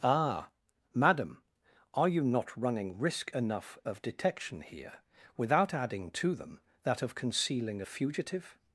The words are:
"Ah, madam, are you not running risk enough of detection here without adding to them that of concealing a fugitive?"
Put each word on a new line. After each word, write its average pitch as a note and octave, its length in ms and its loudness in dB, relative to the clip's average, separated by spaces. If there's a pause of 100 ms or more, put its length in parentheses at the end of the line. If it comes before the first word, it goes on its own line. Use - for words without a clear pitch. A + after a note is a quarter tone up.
"Ah, C3+ 460 4 (460)
madam, D3 480 4 (500)
are E3 160 4
you E3+ 140 2
not B2 340 2
running A2 400 -2
risk - 380 -2
enough A2 480 -2
of G2+ 180 -6
detection - 600 -4
here - 400 -14 (340)
without D3 380 4
adding G2+ 380 -4
to F3 240 0
them - 260 -14 (220)
that B2 180 2
of B2 140 -4
concealing A2+ 680 0
a F#2+ 60 -4
fugitive?" - 720 -4 (160)